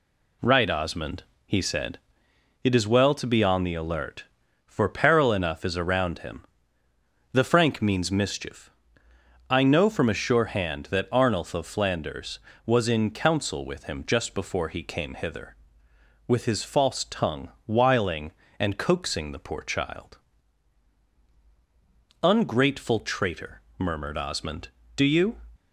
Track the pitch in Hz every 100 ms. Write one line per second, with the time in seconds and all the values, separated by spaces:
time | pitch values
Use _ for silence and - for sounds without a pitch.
0 | _ _ _ _ 117 131 101 78 80 82
1 | 73 71 - _ _ 98 - 76 60 -
2 | _ _ _ _ _ _ 131 120 104 120
3 | 139 147 127 117 98 92 90 82 80 80
4 | 64 - - _ _ _ _ - 104 -
5 | 143 160 131 101 87 78 95 85 85 92
6 | 92 80 64 55 _ _ _ _ _ _
7 | _ _ _ 127 127 170 156 - 107 95
8 | 87 98 101 - - - - _ _ _
9 | _ _ _ _ _ 131 135 151 214 220
10 | 123 98 - 120 110 104 85 71 71 95
11 | 95 123 131 95 80 87 78 - 98 87
12 | 73 65 - - - - - 120 113 113
13 | 107 107 156 160 - 71 67 69 - 71
14 | 69 120 - - - 95 80 87 - -
15 | 73 69 85 78 - - _ _ _ _
16 | _ _ - 120 - 104 - 147 135 -
17 | - - 101 73 69 _ - 110 127 127
18 | 98 78 78 _ _ _ 104 98 - 180
19 | - - 76 69 - 78 - - 69 -
20 | - - _ _ _ _ _ _ _ _
21 | _ _ _ _ _ _ _ _ _ _
22 | _ _ 170 220 185 113 139 139 - 110
23 | - - 95 78 - - _ - 92 78
24 | 73 76 71 73 82 78 - _ _ -
25 | 139 160 196 - - - _